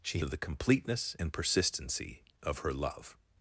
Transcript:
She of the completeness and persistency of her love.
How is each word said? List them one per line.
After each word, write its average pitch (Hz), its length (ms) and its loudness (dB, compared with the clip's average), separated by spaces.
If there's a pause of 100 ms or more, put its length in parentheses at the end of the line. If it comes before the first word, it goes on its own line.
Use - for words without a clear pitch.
She - 180 0
of 71 100 2
the - 60 -2
completeness - 840 0
and 80 140 0
persistency - 880 0 (180)
of - 180 -2
her 67 140 0
love. 67 420 -4 (240)